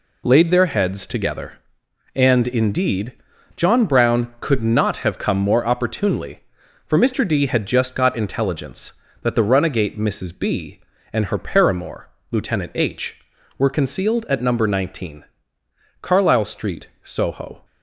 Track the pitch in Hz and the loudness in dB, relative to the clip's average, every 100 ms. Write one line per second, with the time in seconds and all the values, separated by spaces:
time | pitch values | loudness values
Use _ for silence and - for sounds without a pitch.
0 | _ _ 123 139 170 180 185 110 92 98 | _ _ 4 4 6 2 2 2 0 -2
1 | - 117 85 76 73 - _ _ _ _ | -6 -4 -4 -6 -10 -16 _ _ _ _
2 | _ - 127 127 120 120 110 113 190 92 | _ 2 4 4 2 0 0 0 -2 -2
3 | 113 - _ _ _ - 170 247 202 131 | -4 -10 _ _ _ -2 2 2 4 4
4 | 120 120 117 - - 135 113 120 196 - | 4 2 -2 -8 0 0 4 2 2 0
5 | 110 98 - 98 98 113 117 127 120 - | -4 -2 -2 0 2 2 0 -2 -2 -2
6 | 202 113 71 71 _ _ _ _ _ 151 | 0 0 -4 -12 _ _ _ _ _ 2
7 | 254 - 202 147 139 113 98 123 131 - | 2 0 0 0 2 -2 2 0 0 0
8 | 127 123 104 - 104 82 73 - - - | 0 0 -4 -2 -2 -4 -8 -10 -12 -14
9 | _ _ 120 117 104 131 160 120 104 104 | _ _ -2 0 4 4 2 0 -2 0
10 | 107 - 92 - 214 123 78 - _ _ | -2 -2 -8 -4 -2 -2 -6 -16 _ _
11 | _ 110 104 101 - 196 160 90 82 - | _ -4 -2 -4 0 2 2 0 -6 -12
12 | - _ _ 113 - 110 87 - 135 80 | -18 _ _ -4 -2 -4 -4 -4 -4 -4
13 | - - _ _ _ _ 135 151 135 - | -12 -12 _ _ _ _ -2 0 -2 0
14 | 196 233 - 139 127 120 110 98 92 - | -2 -2 -2 -2 -2 0 0 0 -4 -8
15 | 87 73 - _ _ _ _ _ _ _ | -12 -12 -20 _ _ _ _ _ _ _
16 | - 185 185 123 101 - 104 85 - _ | 0 2 4 2 0 -4 -6 -6 -12 _
17 | - - 90 - 82 - _ _ | -8 -2 -2 -4 -14 -14 _ _